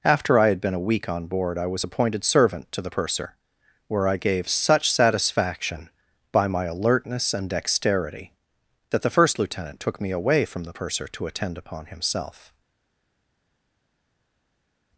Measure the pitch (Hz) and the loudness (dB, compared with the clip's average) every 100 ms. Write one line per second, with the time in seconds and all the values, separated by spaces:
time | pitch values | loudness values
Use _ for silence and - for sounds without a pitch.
0 | 151 147 - 123 107 92 98 92 95 113 | 4 2 4 6 6 4 0 -2 0 -2
1 | - 87 85 95 90 87 90 92 90 - | -2 -6 -4 -4 -2 -2 -4 -4 -6 0
2 | 117 104 - 151 117 87 - - 90 - | 0 0 2 4 4 2 -10 -8 -6 -4
3 | 82 - - _ _ _ _ _ _ 104 | -4 -6 -8 _ _ _ _ _ _ 0
4 | 95 95 107 92 87 - - 151 - - | 2 2 2 0 -2 -2 4 4 4 4
5 | 117 107 - - 90 87 - 80 82 _ | 4 4 0 0 -2 -4 -8 -8 -14 _
6 | _ _ _ 107 98 90 87 87 110 123 | _ _ _ 2 2 0 -2 0 2 2
7 | 113 123 - 101 95 90 - - 110 98 | 0 -6 -4 -4 -4 -4 -2 0 2 2
8 | 78 - 92 _ _ _ _ _ _ - | -2 -10 -16 _ _ _ _ _ _ -2
9 | 123 - 170 - 104 - 80 - - - | 2 4 4 2 -2 -4 -10 -6 -8 -4
10 | 98 92 104 151 110 - 85 - 85 - | -4 -2 2 2 0 -6 -10 -8 -8 -6
11 | 69 - 85 - 95 82 - 80 80 82 | -8 -8 -8 -6 -6 -6 -10 -14 -12 -8
12 | - 101 76 - - _ _ _ _ _ | -6 -4 -8 -14 -20 _ _ _ _ _
13 | _ _ _ _ _ _ _ _ _ _ | _ _ _ _ _ _ _ _ _ _
14 | _ _ _ _ _ _ _ _ _ | _ _ _ _ _ _ _ _ _